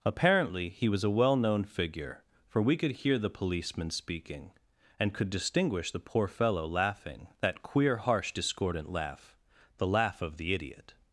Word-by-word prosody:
Apparently 160 Hz, -, +3 dB
he 110 Hz, +6 st, 0 dB
was 100 Hz, -1 st, 0 dB
a 105 Hz, -, +3 dB
well 125 Hz, +6 st, +5 dB
known 110 Hz, -5 st, +2 dB
figure, 95 Hz, -5 st, -5 dB, 0.2 s
for 110 Hz, -, +1 dB
we 135 Hz, +8 st, +5 dB
could 160 Hz, -3 st, 0 dB
hear 135 Hz, 0 st, +1 dB
the 105 Hz, -1 st, -1 dB
policeman 85 Hz, -3 st, -4 dB
speaking, 80 Hz, -4 st, -7 dB, 0.5 s
and 105 Hz, -1 st, +1 dB
could 105 Hz, -2 st, -2 dB
distinguish 150 Hz, -, 0 dB
the -, -, -6 dB
poor 110 Hz, -5 st, -1 dB
fellow 105 Hz, -6 st, +1 dB
laughing 90 Hz, +5 st, -2 dB
that -, -, 0 dB
queer, 140 Hz, -3 st, +3 dB
harsh, 110 Hz, -3 st, +1 dB
discordant 85 Hz, -5 st, -2 dB
laugh -, -, -6 dB, 0.4 s
the 95 Hz, -, -1 dB
laugh 105 Hz, 0 st, +2 dB
of 80 Hz, -3 st, -6 dB
the 85 Hz, +3 st, -1 dB
idiot. 95 Hz, -, -7 dB
100 Hz, 165 wpm, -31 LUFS, 90-120 Hz, 0.5 s, well